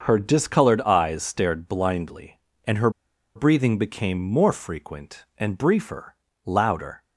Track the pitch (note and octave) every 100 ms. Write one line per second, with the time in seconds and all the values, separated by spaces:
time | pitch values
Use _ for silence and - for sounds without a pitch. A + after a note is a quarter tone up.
0 | - A2 G2+ D3+ - - C3 A2 G#2+ F#2
1 | D#2+ D#2+ - - F2+ E2 E2+ F#2 F#2 F2+
2 | E2 - D2+ _ _ _ - G#2+ A#2 -
3 | _ _ _ - D3 D#3 B2+ G#2 G#2+ -
4 | G2+ F#2 F#2 B2 G3+ - - D#2+ - D2
5 | D2 - _ _ G#2 F#2+ C#3+ G#3+ - C#2
6 | - _ _ _ - - A2 E2 D2 -
7 | _